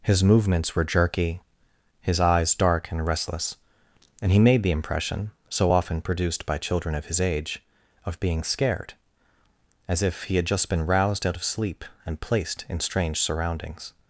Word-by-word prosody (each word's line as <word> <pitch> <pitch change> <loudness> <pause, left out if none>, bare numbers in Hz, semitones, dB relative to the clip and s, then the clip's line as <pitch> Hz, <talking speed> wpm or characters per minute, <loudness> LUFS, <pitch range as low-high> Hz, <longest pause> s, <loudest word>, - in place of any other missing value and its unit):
His 95 -3 +3
movements 95 -5 +4
were 85 - +2
jerky, 85 +1 0 0.6
his 90 -1 0
eyes 85 -1 +5
dark 85 -4 +1
and 80 -1 -3
restless, 80 0 -2 0.6
and 95 - 0
he 100 - +6
made 120 +1 +7
the 95 - +2
impression, 85 +6 -3 0.2
so 90 -3 +2
often 90 -2 +1
produced 90 -1 -2
by - - -3
children 85 -2 -3
of 75 - -6
his 85 +2 +1
age, 80 -4 -2 0.4
of 85 - -7
being 85 -4 -2
scared, - - -1 0.9
as 90 +1 0
if 90 -4 -2
he 95 - -3
had 90 -2 +2
just 95 0 +1
been 85 -4 -1
roused 95 +2 +2
out 90 -2 0
of 90 - -11
sleep 100 -1 -3 0.2
and 80 -2 -7
placed - - -3
in - - -6
strange 85 -5 0
surroundings. 80 +1 -4
90 Hz, 170 wpm, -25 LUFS, 85-95 Hz, 0.9 s, made